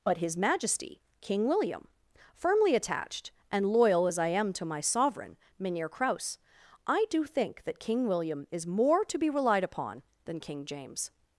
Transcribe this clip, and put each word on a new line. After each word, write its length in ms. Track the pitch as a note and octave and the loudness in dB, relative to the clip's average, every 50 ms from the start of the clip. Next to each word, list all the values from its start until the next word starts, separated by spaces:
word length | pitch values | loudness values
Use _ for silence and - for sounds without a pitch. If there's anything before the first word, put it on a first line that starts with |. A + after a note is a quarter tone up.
| _ | _
"But 140 | G3 F3 | 0 0
his 180 | E3 E3+ E3 D#3+ | 0 0 -2 0
Majesty, 640 | E3+ F#3+ B3 F4 F4 - - - - - - - _ _ _ _ _ | 0 2 2 2 0 0 -2 -2 -2 -4 -10 -14 _ _ _ _ _
King 260 | - - G3 G3+ G#3+ | -6 -2 0 0 2
William," 400 | B3+ E4 G#4+ - - - - - - _ _ _ _ _ - - - _ | 2 2 2 0 -2 -4 -8 -12 -20 _ _ _ _ _ -20 -20 -20 _
"Firmly 380 | - - F4 G4+ G#4+ G#4+ F#4+ C4+ | -2 0 2 4 4 6 4 4
attached, 560 | G#3+ - - E3 - - - - - - - _ _ _ _ | 2 2 0 -4 -4 -4 -8 -12 -12 -12 -16 _ _ _ _
and 200 | G3+ G3+ G3 G3 | -2 0 0 2
loyal 360 | G#3+ A#3 A#3+ G#3+ F#3 E3+ F3+ | 4 6 6 6 6 4 2
as 120 | F3+ E3+ | 2 0
I 100 | F3 E3 | 0 0
am 260 | E3 E3+ G3 G#3+ G3+ F3+ | 0 2 0 0 -2 -4
to 120 | - F3+ | -6 -6
my 140 | D#3+ D#3 D3+ | -6 -6 -4
sovereign, 560 | D3+ - - A3+ C4 C#4+ G#3+ - G2+ F2+ E2+ _ _ _ _ | -2 -2 2 2 2 2 0 -4 -14 -14 -16 _ _ _ _
Mynheer 320 | _ F#3+ F#3 F3 E3 D#3+ D3+ | _ -4 -4 -2 -2 -4 -6
Krause, 480 | - - B3+ C4+ C3 - - - - _ _ _ _ - - - - _ _ | -4 -2 -2 -2 -2 -4 -6 -10 -10 _ _ _ _ -20 -20 -20 -20 _ _
I 180 | - C#4+ G4 A4 G#4+ | -2 0 0 0 2
do 160 | - D#4+ D4+ | 0 -2 -2
think 380 | C#4+ - C#4 G#3+ - - - - | 0 -2 -2 -2 -2 -4 -8 -8
that 140 | E3 - - | -8 -8 -6
King 280 | - - A3 B3 B3+ | -4 -2 0 0 2
William 400 | A3 F#3 E3+ E3 D#3+ D3+ C#3+ C#3+ _ | 2 0 0 0 -2 -4 -6 -6 _
is 160 | - E3+ E3 | -8 -6 -6
more 380 | E3+ F3+ G#3 A#3+ C#4+ D#4+ F#4+ G#4+ | -2 0 2 4 4 4 4 2
to 120 | - - | -2 -2
be 120 | D4 D#4+ D#4 | 0 0 0
relied 340 | C#4 C#4+ C4+ A#3+ G#3 G3 F#3 | 0 2 2 4 4 2 2
upon 380 | E3+ - - C3+ G#2+ G2 B2+ - _ _ _ _ | -2 -4 -6 -6 -6 -8 -12 -16 _ _ _ _
than 140 | - E3 D#3+ | -8 -8 -8
King 260 | - - D3 C#3+ C#3+ | -8 -8 -10 -10 -8
James. 460 | D3 C#3+ C#3+ C3+ - - - - - _ _ _ _ _ | -10 -10 -12 -12 -12 -8 -10 -10 -10 _ _ _ _ _